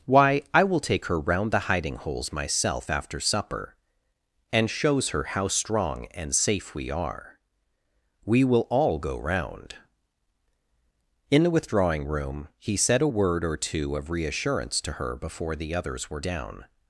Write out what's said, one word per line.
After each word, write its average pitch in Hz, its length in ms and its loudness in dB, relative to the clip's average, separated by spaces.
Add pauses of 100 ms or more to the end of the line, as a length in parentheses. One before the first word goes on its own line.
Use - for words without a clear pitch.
"Why, 139 360 6 (120)
I 165 100 8
will 190 160 2
take - 260 0
her 85 140 0
round 90 320 2
the 104 80 2
hiding 80 360 0
holes 62 360 -6
myself 73 580 -2
after 73 300 -4
supper, - 560 -4 (760)
and 113 180 2
shows 143 400 0
her 71 140 -2
how 98 240 -2
strong 85 640 -2
and 76 240 -4
safe - 400 0
we 65 140 -6
are. 73 500 -6 (880)
We 120 180 4
will 123 260 4
all 127 300 2
go 69 200 -4
round." 67 560 -4 (1500)
In 147 140 6
the 175 60 4
withdrawing 92 560 2
room 73 520 -4
he - 180 -4
said 123 260 2
a 156 60 2
word 95 380 2
or 78 120 -2
two 73 400 -4
of 71 140 -6
reassurance 82 720 -4
to - 100 -8
her 62 240 -6
before 80 380 -6
the 78 200 -6
others 73 340 -6
were 76 120 -8
down. 67 480 -8 (240)